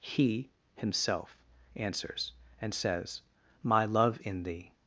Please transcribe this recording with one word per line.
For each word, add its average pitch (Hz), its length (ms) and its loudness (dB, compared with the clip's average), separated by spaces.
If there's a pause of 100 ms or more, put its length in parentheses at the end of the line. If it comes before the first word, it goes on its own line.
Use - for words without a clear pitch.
He, 127 480 0 (260)
Himself, - 640 -2 (380)
answers - 580 -6 (260)
and 110 140 -4
says: - 480 -2 (420)
''My 110 260 4
Love 113 300 4
in 95 260 -6
thee. 87 280 -8 (140)